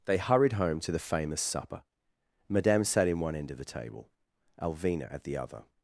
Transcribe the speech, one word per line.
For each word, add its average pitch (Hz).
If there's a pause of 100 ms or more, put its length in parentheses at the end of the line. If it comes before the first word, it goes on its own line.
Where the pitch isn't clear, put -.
They 98
hurried 127
home 87
to -
the 82
famous 78
supper. - (680)
Madame 104
sat 98
in 85
one 80
end 73
of 67
the -
table, 57 (520)
Alvina 80
at 69
the 71
other. 62 (200)